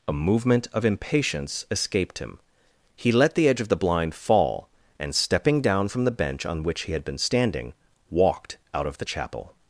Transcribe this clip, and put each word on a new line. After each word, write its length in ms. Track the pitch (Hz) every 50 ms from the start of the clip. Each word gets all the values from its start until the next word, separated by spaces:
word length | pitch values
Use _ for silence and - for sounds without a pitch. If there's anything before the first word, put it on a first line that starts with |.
| _
A 60 | - 78
movement 540 | 73 76 92 107 117 117 127 123 120 - - -
of 100 | 110 107
impatience 800 | 110 101 - - - - 151 135 - - 73 71 73 - - - _
escaped 480 | 107 - - - - 98 90 - - -
him. 200 | 67 55 50 - _ _ _ _ _ _ _ _ _ _ _
He 160 | - - 120
let 240 | 113 120 139 160 -
the 120 | 175 160
edge 140 | 139 127 120
of 80 | 113 104
the 60 | 101
blind 380 | 82 95 90 87 85 82 80 80
fall 540 | - - - 113 101 82 64 52 50 - _ _ _ _ _ _ -
and, 160 | 71 73 73
stepping 460 | - - - 92 90 - 147 147 147
down 260 | 127 110 95 98 101
from 180 | 101 - 123 123
the 80 | 127
bench 320 | 117 - 82 69 69 71 -
on 180 | 87 85 80 78
which 180 | 82 80 -
he 120 | - -
had 120 | 80 76 73
been 140 | 73 69
standing, 560 | 71 - - - 123 123 113 78 67 60 60 - _ _ _ _ _ _ _
walked 480 | 82 82 92 87 76 - - - - _ _ _ -
out 140 | 73 71
of 120 | 73 71 -
the 60 | -
chapel. 520 | - - 78 65 60 - 58 - - _ _ _